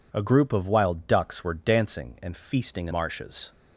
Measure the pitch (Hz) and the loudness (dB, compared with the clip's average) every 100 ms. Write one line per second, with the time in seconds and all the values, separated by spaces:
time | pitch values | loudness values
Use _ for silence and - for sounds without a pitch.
0 | _ 107 101 131 143 104 92 107 95 85 | _ -6 4 4 4 0 2 4 4 0
1 | - 104 82 - 87 82 - 113 107 85 | 2 2 2 -6 -6 -2 2 2 2 -6
2 | 62 - 90 92 - 135 - 98 85 85 | -10 -12 -12 -12 -4 -4 -4 -6 -4 -4
3 | 82 - - - - _ _ | -4 -6 -10 -10 -10 _ _